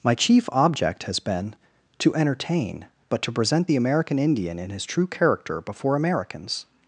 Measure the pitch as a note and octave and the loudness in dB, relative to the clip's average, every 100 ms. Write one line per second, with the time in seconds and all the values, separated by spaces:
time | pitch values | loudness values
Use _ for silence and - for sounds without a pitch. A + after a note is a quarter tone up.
0 | B2+ A#2 - A#3+ - C3+ D#3+ D3 D#2+ F#2+ | 2 2 6 4 4 2 2 2 -2 -2
1 | - F#2+ - F2+ G#2 - _ _ _ _ | -6 -4 -4 -4 -4 -10 _ _ _ _
2 | D#3 D#3 D3 C3+ - E3+ G2+ E2 - _ | 0 2 0 -2 -2 -2 -2 -8 -16 _
3 | _ A2+ - A#2 A2 D#3 F3 C#3+ B2 D3+ | _ -4 -2 -2 2 2 2 2 2 0
4 | D#3+ C#3 D3 C3 E2+ E2+ F2+ G2 - - | 0 0 2 0 -2 -6 -8 -8 -4 -2
5 | F3+ - E3 G2+ - D#2+ - G2+ - C#3+ | -2 2 2 2 -2 -8 -6 -4 -2 0
6 | E3 D#3+ F2+ - F#2 - - _ | 0 -2 -4 -12 -10 -10 -10 _